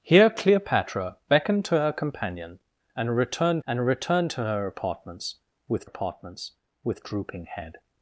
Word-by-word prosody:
Here 210 Hz, +7 st, +9 dB
Cleopatra 195 Hz, -, +2 dB
beckoned 200 Hz, +8 st, +4 dB
to 170 Hz, -, +3 dB
her 150 Hz, 0 st, +2 dB
companion 90 Hz, -, -6 dB, 0.4 s
and 115 Hz, +1 st, -1 dB
returned 160 Hz, +7 st, +1 dB
and 120 Hz, +1 st, -1 dB
returned 170 Hz, +7 st, +1 dB
to 125 Hz, -, -4 dB
her 105 Hz, -2 st, -2 dB
apartments 95 Hz, -, -7 dB, 0.3 s
with -, -, -4 dB
apartments -, -, -9 dB, 0.3 s
with -, -, -4 dB
drooping 95 Hz, -4 st, -7 dB
head. -, -, -11 dB
130 Hz, 135 wpm, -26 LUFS, 100-170 Hz, 0.4 s, Here